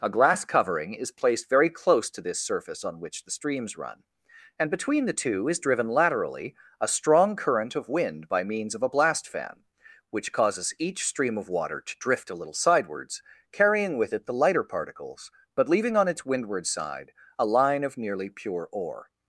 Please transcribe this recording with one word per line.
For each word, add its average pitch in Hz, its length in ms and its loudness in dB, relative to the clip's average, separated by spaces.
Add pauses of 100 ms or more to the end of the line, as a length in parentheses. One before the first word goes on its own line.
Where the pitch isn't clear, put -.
A 107 60 0
glass 127 360 4
covering 92 500 0
is 120 180 -8
placed - 380 0
very 147 200 6
close 160 420 2
to 98 100 -12
this 87 180 -6
surface 90 460 -6
on 82 160 -8
which - 220 -12
the - 80 -14
streams 131 440 -6
run; 62 280 -12 (540)
and 156 140 0
between 277 320 0
the 202 160 -2
two 107 300 0
is 170 100 -2
driven 120 300 2
laterally 113 640 0 (240)
a 110 80 0
strong 185 480 4
current 117 400 0
of 131 140 -4
wind 90 400 -2
by 92 120 2
means 107 320 -4
of 110 80 -4
a 127 60 2
blast 147 400 2
fan, - 360 -10 (460)
which 104 220 -4
causes 98 480 0
each 180 240 -4
stream 117 340 -2
of 92 120 -8
water 76 320 -2
to - 180 -14
drift 127 300 -2
a 92 60 -8
little 80 180 -12
sidewards, 85 680 0 (300)
carrying 202 460 2
with 110 160 0
it - 120 -4
the 127 60 -8
lighter 143 320 2
particles, - 680 -10 (220)
but 127 140 2
leaving 214 300 2
on 196 100 4
its 165 160 -4
windward 104 420 -2
side 71 460 -6 (260)
a 123 60 2
line 135 400 4
of 139 140 -6
nearly 101 320 -4
pure 87 420 -6
ore. 78 380 -8 (200)